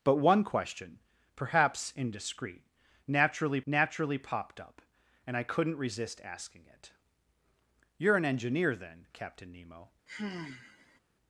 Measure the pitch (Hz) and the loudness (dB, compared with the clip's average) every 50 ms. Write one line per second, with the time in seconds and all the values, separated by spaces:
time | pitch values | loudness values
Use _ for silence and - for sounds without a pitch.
0 | _ 139 135 147 139 160 190 214 202 - - 113 90 - - - 95 85 80 - | _ 4 4 6 6 6 6 6 4 2 0 -2 -2 -2 -10 -12 -14 -16 -18 -20
1 | _ _ _ _ _ _ _ - 139 123 - 165 151 135 - - - - - 143 | _ _ _ _ _ _ _ -8 -6 2 4 4 4 4 2 -4 -10 -10 -6 -4
2 | 131 117 104 104 - - - - 131 98 90 - _ _ _ _ _ _ _ _ | -4 -4 -4 -6 -10 -10 -8 -8 -8 -8 -8 -14 _ _ _ _ _ _ _ _
3 | _ - 139 143 147 151 - - 160 147 139 135 - 143 147 147 151 143 - - | _ 0 4 4 4 4 4 -2 -2 0 0 -2 -2 0 2 2 2 2 0 -4
4 | 160 143 143 135 - - 127 110 95 - - - 87 82 _ - _ _ _ _ | -4 -2 -4 -6 -4 -4 -4 -4 -4 -8 -14 -18 -18 -18 _ -20 _ _ _ _
5 | _ _ _ _ _ - 123 120 120 - - - 165 160 165 139 135 120 101 110 | _ _ _ _ _ -6 -4 -4 -4 -2 0 0 0 0 -2 -2 -4 -4 -4 -4
6 | 117 107 - - 92 95 87 - - - _ 87 82 - 60 _ - - _ _ | -6 -6 -8 -14 -14 -14 -14 -12 -14 -16 _ -20 -20 -20 -20 _ -20 -20 _ _
7 | _ _ _ _ _ _ _ _ _ _ _ _ _ _ _ _ _ _ _ _ | _ _ _ _ _ _ _ _ _ _ _ _ _ _ _ _ _ _ _ _
8 | 151 208 208 190 160 143 131 123 110 123 127 165 180 156 120 92 92 82 82 85 | 4 4 4 4 4 2 0 0 0 0 0 2 2 2 2 0 -8 -14 -16 -20
9 | 85 _ - - 107 90 - - 98 90 87 90 87 85 80 85 87 - _ _ | -20 _ -12 -12 -12 -12 -12 -14 -18 -16 -16 -16 -16 -16 -16 -18 -18 -20 _ _
10 | _ _ - - 214 202 185 175 160 143 131 123 - - - _ _ _ _ _ | _ _ -12 -10 -8 -8 -8 -8 -10 -10 -14 -16 -20 -20 -20 _ _ _ _ _
11 | _ _ _ _ _ | _ _ _ _ _